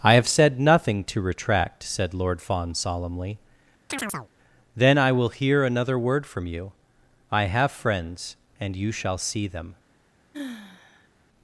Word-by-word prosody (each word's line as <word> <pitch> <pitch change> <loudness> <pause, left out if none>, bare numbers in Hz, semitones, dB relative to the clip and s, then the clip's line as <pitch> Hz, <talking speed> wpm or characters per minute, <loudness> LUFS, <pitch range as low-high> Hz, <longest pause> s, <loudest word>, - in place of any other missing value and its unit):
"I 110 - +9
have 120 -1 +6
said 150 -2 +5
nothing 140 - +4
to 110 - -4
retract," 90 -2 -1
said - - -3
Lord 90 -2 -3
Fawn 85 -2 -4
solemnly. 90 +4 -5 1.4
"Then 135 +4 +7
I 130 -2 +5
will 125 -2 +2
hear 140 +3 +2
another 125 +1 0
word 130 +4 0
from 95 -9 -8
you. 85 +3 -10 0.6
I 105 0 +2
have 120 +9 +1
friends, 90 -6 -5 0.2
and 95 -2 -6
you 105 +4 -3
shall 95 -4 -4
see 100 +4 -3
them." 85 -2 -12
105 Hz, 135 wpm, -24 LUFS, 90-130 Hz, 1.4 s, I